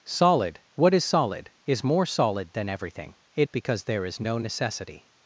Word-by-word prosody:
Solid, 175 -3 +3
what 180 +5 +6
is 180 - +4
solid, - - 0
is 135 -6 0
more 160 +8 +3
solid 100 - 0
than 105 -3 -4
everything, 95 -3 -9 0.2
it 145 -1 +2
because 125 -4 -3
there 105 -5 -2
is 90 - -7
no 115 +1 -2
necessity. 115 -2 -5
115 Hz, 170 wpm, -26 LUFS, 100-150 Hz, 0.2 s, what